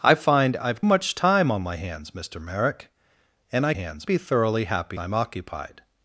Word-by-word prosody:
I 155 - +9
find 140 -5 +3
I've 120 -1 -3
much 195 -1 +3
time 190 +1 +4
on 105 -3 -1
my 90 -1 -6
hands, 80 -3 -10
Mister 85 - -11
Merrick, 90 +6 -3 0.6
and 125 +4 +1
I 155 - +2
hands 80 - -9
be 190 - +2
thoroughly 115 -10 0
happy 90 -2 -4
I'm 90 +4 -6
occupied. 110 -5 -6
115 Hz, 180 wpm, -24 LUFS, -, 0.6 s, I